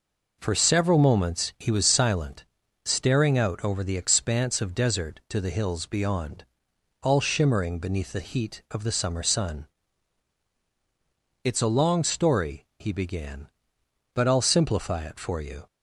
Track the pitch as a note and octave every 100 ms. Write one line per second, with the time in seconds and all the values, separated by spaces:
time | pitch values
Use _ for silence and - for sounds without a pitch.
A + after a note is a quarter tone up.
0 | _ _ _ _ - G2+ - E3 E3+ E3
1 | C#3+ A2 F2 E2 - _ - G#2+ - -
2 | A#2+ F#2 D2 - _ _ _ _ - -
3 | C3 C#3 D3+ C3 G#2+ E2+ G#2+ G2 F#2+ F2+
4 | - - - A#2 B2+ - G2+ F2+ A#2+ G2+
5 | D#2 - _ A2 F#2 F2+ G2 E2+ - G#2
6 | G2+ F#2+ D2+ - - _ _ _ _ _
7 | C3 C#3 - - D3 A2 E2+ E2+ F#2+ F#2+
8 | F#2 G2 - C3 G#2+ - _ A2 A2 -
9 | F2+ E2+ D#2+ - F#2 D#2 - _ _ _
10 | _ _ _ _ _ _ _ _ _ _
11 | _ _ _ _ B2+ - A#2 A#2 D#3+ F3
12 | D#3 - E3 A#2 D#2 C#2 _ _ G#2+ G2
13 | F2+ F2 D2 C#2 D2+ _ _ _ _ _
14 | _ - B2 C3 - F3 D#3 G2+ - E2+
15 | D#2+ - - E2+ D2 C#2 - _